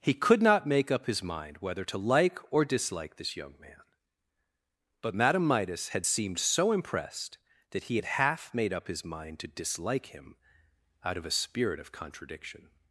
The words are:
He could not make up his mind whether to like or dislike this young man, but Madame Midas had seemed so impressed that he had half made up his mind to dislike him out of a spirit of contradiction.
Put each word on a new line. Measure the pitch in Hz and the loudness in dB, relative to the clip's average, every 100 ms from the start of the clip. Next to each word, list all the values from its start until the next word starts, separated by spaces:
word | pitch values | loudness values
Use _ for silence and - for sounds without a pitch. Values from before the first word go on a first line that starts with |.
He | - | 2
could | 131 - 233 | 2 6 8
not | 220 202 | 8 6
make | 151 139 139 | 4 2 4
up | 131 | 0
his | - 104 | 0 -4
mind | 90 82 76 76 | -4 -6 -8 -8
whether | 95 92 | -6 -4
to | 92 98 | -6 -4
like | 104 139 180 - - | 4 4 4 0 0
or | 151 | 0
dislike | 147 127 - 90 78 - | 2 0 -2 -6 -8 -10
this | - - | -10 -10
young | 71 71 | -12 -16
man, | - - - _ _ _ _ _ _ _ _ _ _ _ | -20 -20 -20 _ _ _ _ _ _ _ _ _ _ _
but | 117 | -4
Madame | 95 123 180 | 4 4 6
Midas | 160 123 92 85 - | 4 4 2 -4 -4
had | - | -2
seemed | 87 - 101 90 | 0 0 -2 -2
so | - - 196 | 0 2 2
impressed | 208 - 90 71 - - - _ _ _ | 2 0 -4 -4 -10 -12 -14 _ _ _
that | 95 | -8
he | - | -2
had | 117 | -2
half | 95 - 139 156 - | -2 0 0 0 -6
made | 120 107 | -2 -2
up | 90 - | -2 -6
his | 85 | -8
mind | 85 80 80 80 | -8 -10 -10 -12
to | 78 | -12
dislike | - 80 - 90 131 - | -8 -8 -6 -2 -4 -4
him | 73 69 - _ _ _ _ _ _ | -18 -20 -20 _ _ _ _ _ _
out | 90 90 | -6 -6
of | |
a | 80 | -4
spirit | - - 117 117 73 | -4 -4 -2 -2 -2
of | 71 | -10
contradiction. | - 78 - 71 78 - - - _ _ | -12 -12 -12 -14 -12 -14 -16 -20 _ _